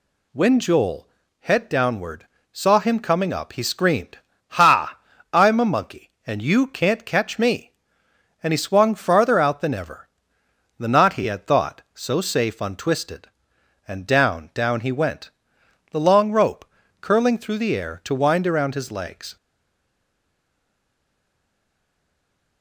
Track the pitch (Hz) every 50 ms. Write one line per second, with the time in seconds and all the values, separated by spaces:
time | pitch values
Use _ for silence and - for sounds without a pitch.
0 | _ _ _ _ _ _ _ 120 170 240 262 247 - - 170 156 110 90 76 67
1 | _ _ _ _ _ _ _ _ _ - 185 233 226 _ - 135 127 123 120 101
2 | 90 85 78 78 _ _ _ _ _ _ _ - - 190 202 214 - 226 233 220
3 | - - 165 180 196 180 113 80 76 _ - - 117 - - - 180 180 156 101
4 | - _ - - _ _ _ _ _ _ - - 175 160 139 98 76 - - _
5 | _ _ _ _ _ _ - 170 190 214 220 226 240 220 143 107 90 _ - -
6 | _ _ _ _ _ - 107 104 107 139 190 247 269 262 - - 170 185 226 226
7 | - - - 185 214 - - - 226 240 - - - _ _ _ _ _ _ _
8 | _ _ _ _ _ _ _ _ - 160 160 151 - - 196 202 214 226 214 -
9 | - - 175 196 233 254 240 180 151 143 147 - - 156 131 98 87 82 - -
10 | - _ _ _ _ _ _ _ _ _ _ _ _ _ _ _ 117 113 123 147
11 | 180 190 - - 101 110 101 98 _ - 147 123 76 71 - - _ _ _ -
12 | - - 123 170 185 - - 131 117 113 - - 107 98 95 - - 165 160 -
13 | - - 85 - - _ _ _ _ _ _ _ _ _ _ _ _ - 98 95
14 | 92 - 131 139 139 113 87 82 78 82 _ - 117 120 120 113 104 131 127 135
15 | 156 135 76 - - - _ _ _ _ _ _ _ _ _ _ _ _ - 156
16 | 151 180 196 202 208 214 214 220 196 139 - _ - _ _ _ _ _ _ _
17 | - - 202 226 233 240 240 - - - 214 208 233 214 - 98 87 82 82 -
18 | _ - 143 131 143 147 160 180 185 180 165 156 143 135 135 143 123 - 110 98
19 | 87 78 - _ - - - _ _ _ _ _ _ _ _ _ _ _ _ _
20 | _ _ _ _ _ _ _ _ _ _ _ _ _ _ _ _ _ _ _ _
21 | _ _ _ _ _ _ _ _ _ _ _ _ _ _ _ _ _ _ _ _
22 | _ _ _ _ _ _ _ _ _ _ _ _